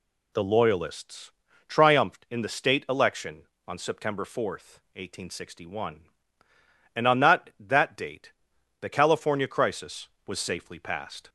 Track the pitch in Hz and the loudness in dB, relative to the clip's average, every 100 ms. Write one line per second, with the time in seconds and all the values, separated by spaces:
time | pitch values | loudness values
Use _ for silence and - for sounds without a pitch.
0 | _ _ _ 110 98 110 117 95 78 - | _ _ _ -4 2 4 4 2 -4 -10
1 | - - - _ _ _ _ - 156 143 | -18 -20 -20 _ _ _ _ 4 6 6
2 | 98 - _ 120 107 - 135 139 - 135 | 2 -4 _ -6 -6 -2 0 0 -2 2
3 | 113 - 85 78 _ _ - 90 - 127 | 2 0 -12 -14 _ _ -14 -10 -8 -6
4 | 110 101 95 - 101 82 - - _ 98 | -6 -6 -8 -6 -6 -6 -14 -20 _ -16
5 | 92 - 90 - 92 - 85 104 92 78 | -14 -12 -14 -12 -16 -16 -14 -8 -8 -10
6 | _ _ _ _ _ _ _ _ _ - | _ _ _ _ _ _ _ _ _ 0
7 | 123 123 147 175 - _ 98 139 156 104 | 2 6 6 4 0 _ 0 2 2 -4
8 | 80 76 - _ _ _ _ _ 101 - | -12 -12 -20 _ _ _ _ _ -6 2
9 | 151 156 151 139 131 - 117 - 76 - | 4 4 2 0 -2 0 -2 -2 -12 -16
10 | - _ - 98 - 87 - 85 - 80 | -18 _ -10 -8 -4 -6 -8 -16 -8 -8
11 | 76 - - | -8 -18 -18